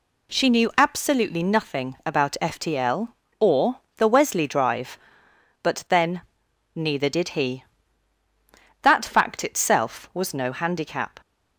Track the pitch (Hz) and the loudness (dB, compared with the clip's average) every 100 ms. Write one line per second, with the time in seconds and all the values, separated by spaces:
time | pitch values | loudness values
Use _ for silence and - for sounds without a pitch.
0 | _ _ _ - 269 233 233 - 285 - | _ _ _ 0 4 4 2 4 2 2
1 | - 269 214 170 175 214 - 139 127 127 | -2 0 0 -2 2 0 0 -8 -8 -6
2 | - 151 143 - 160 - 170 143 123 147 | -2 0 0 -2 -6 -4 -6 -2 0 0
3 | 226 _ _ _ 208 135 202 254 _ _ | -4 _ _ _ 4 4 2 -2 _ _
4 | 220 254 294 180 147 147 127 117 127 - | 2 4 2 0 -2 0 0 -2 -8 -16
5 | _ _ _ _ _ _ 170 170 - 180 | _ _ _ _ _ _ -4 -4 0 0
6 | 165 180 _ _ _ _ _ 165 160 143 | 0 -4 _ _ _ _ _ -6 -4 -2
7 | 143 165 175 156 131 131 _ _ _ _ | 0 -2 -4 -4 -4 -6 _ _ _ _
8 | _ _ _ _ _ _ _ _ 269 302 | _ _ _ _ _ _ _ _ 2 2
9 | - 226 - - - - - 180 113 - | 2 0 0 -6 -6 -4 0 2 0 -8
10 | - 180 185 139 127 127 170 175 156 139 | -12 -8 -6 -4 -4 -4 -4 -4 -6 -6
11 | 113 - _ _ _ | -8 -12 _ _ _